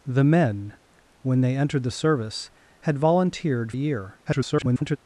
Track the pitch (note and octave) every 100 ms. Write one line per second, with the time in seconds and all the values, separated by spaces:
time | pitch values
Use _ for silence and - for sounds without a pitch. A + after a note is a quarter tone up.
0 | C#3+ B2+ C#3 E3 C3+ G2+ G2+ - _ _
1 | _ _ C3 B2+ B2+ C3 C#3+ C#3+ B2 -
2 | D#3 D3 A2 - - _ _ _ - C#3
3 | D#3 F3 F3+ - D#3+ B2 A2+ B2 D3 B2
4 | F#2+ - - C#3+ B2 D3 D3+ B2 D3+ D3+